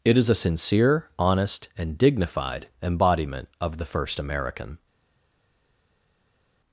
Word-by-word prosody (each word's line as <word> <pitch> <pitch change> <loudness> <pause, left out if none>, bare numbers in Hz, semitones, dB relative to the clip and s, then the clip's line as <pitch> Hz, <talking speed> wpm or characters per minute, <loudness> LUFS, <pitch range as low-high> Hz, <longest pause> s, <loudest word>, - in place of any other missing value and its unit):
It 115 +2 +5
is 120 -2 +5
a - - +5
sincere, 105 - +3
honest 95 +3 +1
and 80 -3 -6
dignified 110 - +1
embodiment 85 -6 0
of 85 -2 -5
the 85 - -7
First 70 - -3
American. 70 -3 -7
90 Hz, 105 wpm, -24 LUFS, 80-110 Hz, -, It